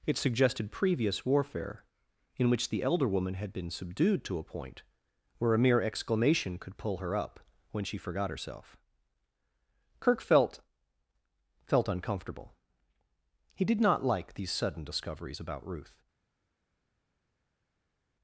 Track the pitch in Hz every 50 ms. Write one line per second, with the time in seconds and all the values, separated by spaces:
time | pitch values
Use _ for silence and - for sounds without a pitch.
0 | - - 143 - - 139 117 117 135 123 - - 110 104 - - 202 190 180 135
1 | 113 101 95 - - 127 135 143 139 - - 85 82 76 - - _ _ _ _
2 | _ _ _ _ _ _ _ - 127 120 120 120 - - - 101 - 135 165 170
3 | 143 107 95 95 92 92 92 92 104 98 - 98 85 85 - - - 87 92 -
4 | 156 214 208 147 - - 95 80 76 - - 87 67 65 58 - - _ _ _
5 | _ _ _ _ _ _ _ _ 123 117 113 110 123 131 120 117 92 - - -
6 | - - 117 110 117 139 160 - - 98 90 85 - 95 90 - - 113 98 85
7 | 95 87 95 104 76 - - - - _ _ _ _ _ - 107 101 - - 98
8 | - 90 85 95 101 90 78 - - - 58 50 - - - _ _ _ _ _
9 | _ _ _ _ _ _ _ _ _ _ _ _ _ _ _ _ _ _ _ _
10 | - 247 247 - - - 165 143 123 - - - _ _ _ _ _ _ _ _
11 | _ _ _ _ _ _ _ _ _ _ _ _ _ - 151 127 113 - 92 92
12 | - - 104 92 - - - - - - - _ _ _ _ _ _ _ _ _
13 | _ _ _ _ _ _ _ _ _ _ _ - 190 170 233 208 226 202 156 -
14 | 120 131 110 92 - - - - 98 - - - 117 101 76 82 76 71 - -
15 | - 85 78 80 85 71 65 - 82 78 76 67 - 90 90 76 73 - - _
16 | _ _ _ _ _ _ _ _ _ _ _ _ _ _ _ _ _ _ _ _
17 | _ _ _ _ _ _ _ _ _ _ _ _ _ _ _ _ _ _ _ _
18 | _ _ _ _